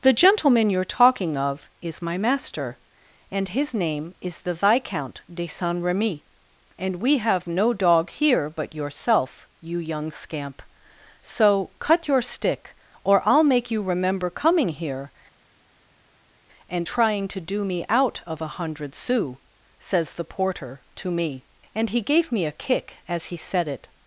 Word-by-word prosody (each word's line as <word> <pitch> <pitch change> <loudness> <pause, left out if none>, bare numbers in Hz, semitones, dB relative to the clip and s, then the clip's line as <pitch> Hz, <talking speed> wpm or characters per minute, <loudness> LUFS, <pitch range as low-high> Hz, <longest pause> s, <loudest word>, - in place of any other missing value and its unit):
'The 265 0 +7
gentleman 275 - +6
you're 185 -1 +1
talking 205 - +4
of 140 +1 -3
is 170 -1 -7
my 170 +1 -3
master, 245 +8 -1 0.5
and 195 0 -2
his 280 +9 -1
name 165 -5 -3
is 180 -2 -6
the 180 - -2
Viscount 200 - +1
de 170 0 -4
Saint 175 +1 -3
Remy, 180 -2 0 0.6
and 185 0 -2
we 260 +10 +3
have 210 -6 +1
no 185 +7 +2
dog 175 -5 +4
here 265 - +2
but 155 -1 -6
yourself, 145 - -1
you 170 +1 -6
young 155 -2 -4
scamp; 140 -3 -6 0.6
so 205 -3 +3
"cut 330 +1 +2
your 270 -4 +3
stick," - - -2 0.3
or 200 -1 +5
I'll 305 - +7
make 250 -5 +3
you 220 -2 -1
remember 185 0 0
coming 315 - +3
here, 140 -3 -6 1.6
and 170 -1 -3
trying 210 -2 +1
to 190 -1 -6
do 200 +4 -3
me 180 -3 -2
out 250 +2 +3
of 160 -2 -7
a 155 -1 -6
hundred 155 -4 -6
sous,' 210 - -1 0.4
says 170 -5 -1
the 170 - -5
porter 160 -8 -4
to 185 - -6
me; 160 -7 -3 0.3
and 225 +1 0
he 240 - +1
gave 315 +8 +2
me 205 -9 0
a 150 - -3
kick 255 - -3
as 170 -2 -2
he 175 - -6
said 175 +1 -1
it. 140 -5 -7
180 Hz, 160 wpm, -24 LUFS, 160-225 Hz, 1.6 s, The